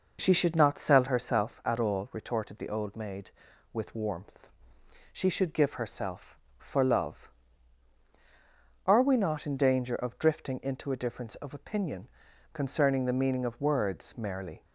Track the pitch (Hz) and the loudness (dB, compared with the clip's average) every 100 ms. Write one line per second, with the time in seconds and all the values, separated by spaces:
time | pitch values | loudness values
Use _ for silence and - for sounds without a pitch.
0 | _ - - 180 170 160 147 - - 139 | _ -2 2 4 4 4 4 4 6 6
1 | 127 127 - 117 107 - - 120 113 98 | 6 -2 2 0 0 -4 -4 0 0 0
2 | 107 107 - 117 107 107 - 110 104 110 | -4 -10 -4 -4 -4 -8 -6 -4 -6 -8
3 | 107 98 101 _ - - _ 113 104 113 | -8 -8 -12 _ -20 -20 _ -8 -6 -4
4 | 107 87 98 - - _ - - - - | -4 -4 -8 -20 -20 _ -20 -20 -20 -20
5 | - - 185 - 175 - 143 - 113 - | -12 -2 0 0 -2 2 0 0 -6 -4
6 | 101 90 - - _ - - 143 131 110 | -4 -6 -16 -20 _ -20 -4 0 2 2
7 | 78 - - _ _ _ _ _ _ _ | 0 -8 -20 _ _ _ _ _ _ _
8 | _ _ _ _ _ _ _ _ - 220 | _ _ _ _ _ _ _ _ 4 4
9 | 262 254 180 156 147 135 135 131 127 120 | 4 2 2 -2 -4 2 4 2 -2 -4
10 | 123 - 160 - - 131 139 131 143 131 | -4 0 0 0 -6 -6 -4 -6 -6 -4
11 | 123 - 113 - 143 143 - 214 180 92 | -4 -6 -10 -10 -10 -12 -6 -4 -4 -6
12 | 113 _ - - _ - 139 - 139 135 | -10 _ -20 -20 _ -6 -2 2 2 2
13 | 127 127 135 131 123 - 143 139 104 90 | 0 0 0 0 -4 -2 -2 0 -2 -4
14 | - - 107 95 90 80 _ | -8 -6 -6 -6 -8 -12 _